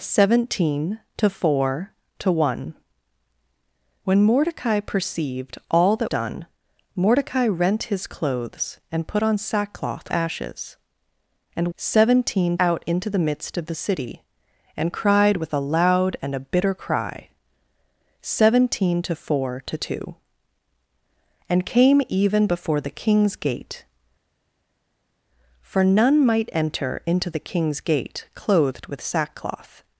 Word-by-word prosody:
Seventeen 200 -5 +2 0.2
to 210 - +3
four 150 -1 -1 0.3
to 190 - +1
one 140 - -1 1.3
When 195 +2 +4
Mordecai 245 -2 +2
perceived 155 -11 -4
all 180 +5 +5
that - - -2
done, - - -4 0.5
Mordecai 245 +6 +2
rent 195 +2 +1
his 200 -5 -3
clothes, 125 -6 -4
and 165 0 -3
put 210 +1 -1
on 220 -1 +2
sackcloth 205 -1 -4
ashes, 165 -1 -4 0.8
and 170 +1 -2
seventeen 215 -6 +3
out 175 -2 +2
into 180 +5 -1
the 195 -4 0
midst 150 +3 -4
of 170 -2 -4
the 165 - -5
city, 165 - -4 0.5
and 165 +3 -2
cried 205 -1 +4
with 160 -2 -7
a 145 - +1
loud 180 +6 +2
and 140 0 -5
a 135 - -4
bitter 180 +8 0
cry; - - -5 0.9
seventeen 215 -6 +3
to 170 - -2
four 135 -4 -3
to - - -4
two - - -6 1.3
And 180 0 +2
came 265 +6 +5
even 205 +2 +2
before 170 -4 -1
the 140 - -6
king's 210 +3 +2
gate: 140 -5 -5 1.8
for 190 - +1
none 245 +9 +5
might 225 0 +2
enter 155 -4 -2
into 175 +1 0
the 160 - -4
king's 155 -3 -2
gate 150 -6 -3
clothed 155 -10 +1
with - - -8
sackcloth. - - -5
180 Hz, 120 wpm, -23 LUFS, 155-210 Hz, 1.8 s, all